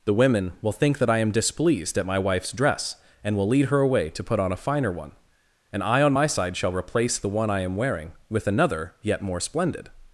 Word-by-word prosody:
The 105 - +3
women 105 -6 +3
will 110 - 0
think 145 +6 +1
that 125 - +2
I 115 0 +4
am 110 -1 +1
displeased 110 -3 +1
at - - 0
my 95 +1 -1
wife's 95 -1 -1
dress - - 0 0.3
and 105 0 -1
will 100 0 +1
lead 135 +5 +4
her 140 +1 +2
away 130 - +2
to - - -8
put 115 -3 -1
on 95 -1 0
a 90 - -3
finer 140 +1 -1
one, 75 -5 -10 0.6
and - - -4
I 125 +6 +3
on 145 -1 +6
my 140 +3 +4
side 90 -11 -1
shall 90 - -1
replace 115 +7 -1
the 100 - -3
one 110 +1 -1
I 100 -1 0
am 90 +1 -4
wearing 85 - -3 0.2
with - - -3
another - - 0
yet - - -2
more 90 -3 -4
splendid. 90 -1 -3
105 Hz, 235 wpm, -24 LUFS, 90-125 Hz, 0.6 s, on